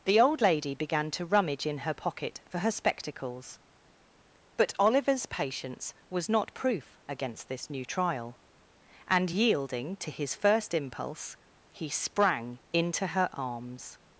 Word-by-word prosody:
The 200 +3 +7
old 275 +5 +6
lady 155 -9 +3
began 155 +1 -1
to 175 +4 -3
rummage 165 -7 +2
in 145 -1 -2
her 155 +3 -2
pocket 170 +4 -5
for 175 - -5
her 225 +5 +2
spectacles. 130 - -3 1.0
But - - +3
Oliver's 260 +6 +4
patience 130 -2 -5 0.2
was 180 -1 -2
not 220 -2 +2
proof 235 - -2
against 135 -4 -6
this 130 +2 -6
new 135 -3 -5
trial; 125 -6 -2 0.7
and 185 -1 +4
yielding 155 - +1
to 160 - -5
his 145 -2 -3
first 210 -2 +3
impulse, 140 -6 -4 0.3
he 160 - -7
sprang 125 - +1
into 170 +3 +2
her 185 +2 +2
arms. 125 -1 -7
160 Hz, 140 wpm, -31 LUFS, 135-195 Hz, 1.0 s, The